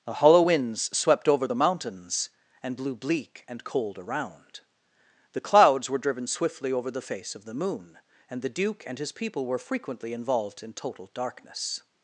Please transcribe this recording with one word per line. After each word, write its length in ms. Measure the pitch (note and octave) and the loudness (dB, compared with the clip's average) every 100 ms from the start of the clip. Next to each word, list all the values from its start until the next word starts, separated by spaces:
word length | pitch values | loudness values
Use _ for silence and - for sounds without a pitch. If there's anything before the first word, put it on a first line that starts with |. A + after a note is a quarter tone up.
The 100 | - | -8
hollow 260 | A2 D3 F3 | 6 8 10
winds 580 | F3 D#3+ B2 G#2+ - - | 8 2 0 -6 -4 0
swept 300 | - C#3+ - | 2 4 4
over 220 | C#3+ B2+ | 2 2
the 80 | |
mountains, 760 | A#2+ D#3 F#3 B2 F#2+ F2 - - _ _ _ | 2 2 0 -8 -10 -8 -8 -8 _ _ _
and 140 | C3 A#2+ | -10 -6
blew 180 | C3+ | -6
bleak 500 | A2+ C3 E3 G#2+ - - | -6 -4 -4 -4 -20 -14
and 160 | A#2+ | -12
cold 320 | - C#3 G#2+ F#2+ | -4 -2 -2 -8
around; 640 | F2+ C#3 A2+ D#2 _ - _ _ _ _ _ _ _ | -8 -6 -6 -10 _ -20 _ _ _ _ _ _ _
the 80 | C3 | -10
clouds 480 | - G3+ E3+ C3+ - | 4 8 8 6 -2
were 80 | C3+ | -2
driven 300 | C#3 B2+ B2 | -2 -2 -6
swiftly 440 | - E3 - C3 | -2 -4 -2 -2
over 200 | B2+ B2 | -2 -2
the 100 | B2+ | -8
face 340 | - G#2+ - | -8 -10 -8
of 120 | A2 G#2 | -14 -10
the 80 | |
moon, 440 | A#2+ F#3+ C3 F2 D#2+ _ _ _ | -6 -4 -6 -12 -20 _ _ _
and 140 | B2+ | -6
the 80 | B2+ | -6
duke 340 | A#2 G3+ G#3 | -2 -4 -4
and 140 | - B2+ | -10 -8
his 140 | D3 | -10
people 340 | - A3+ D3 B2+ | -6 -6 -4 -4
were 120 | B2+ | -4
frequently 540 | - C4 F#3+ A#2+ A#2 | -4 -6 -6 -8 -8
involved 520 | A#2 A#2+ B2 G#2 - | -6 0 0 -2 -10
in 80 | A2+ | -14
total 380 | A2 C3+ - F#2 | -10 -10 -10 -14
darkness. 680 | - B2 - - - - - _ _ | -8 -8 -8 -18 -12 -10 -10 _ _